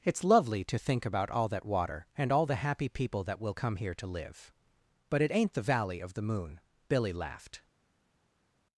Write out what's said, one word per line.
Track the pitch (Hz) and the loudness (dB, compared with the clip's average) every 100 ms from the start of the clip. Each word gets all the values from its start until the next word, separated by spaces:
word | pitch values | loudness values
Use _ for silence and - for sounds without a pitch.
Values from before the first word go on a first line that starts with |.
"It's | 180 - | 0 0
lovely | 180 226 120 104 | 6 6 6 -2
to | 90 123 | -2 -2
think | - 123 | 0 0
about | 113 95 101 | 0 0 0
all | 117 113 | 0 0
that | 98 | -2
water, | 104 98 85 76 - - | 0 0 0 -4 -10 -4
and | 131 | 2
all | 139 156 | 2 2
the | 123 | 0
happy | 143 143 135 | -2 -2 -4
people | - 127 104 | -2 -2 -2
that | 95 98 | -4 -4
will | 107 | -4
come | - 120 | -2 -2
here | 101 101 | -2 -4
to | 87 95 | -4 -6
live" | 87 76 - - _ _ _ _ _ _ | -6 -8 -14 -20 _ _ _ _ _ _
"But | 147 | 0
it | 151 | 2
ain't | 214 220 | 2 0
the | - | 0
valley | 107 123 101 87 | 0 2 0 -4
of | 90 92 | -6 -4
the | 104 | -2
moon!" | 107 82 80 _ _ _ | -2 -4 -12 _ _ _
Billy | 135 107 | 0 2
laughed. | 87 78 - - - _ _ _ _ _ _ _ _ _ _ _ | -2 -6 -8 -16 -20 _ _ _ _ _ _ _ _ _ _ _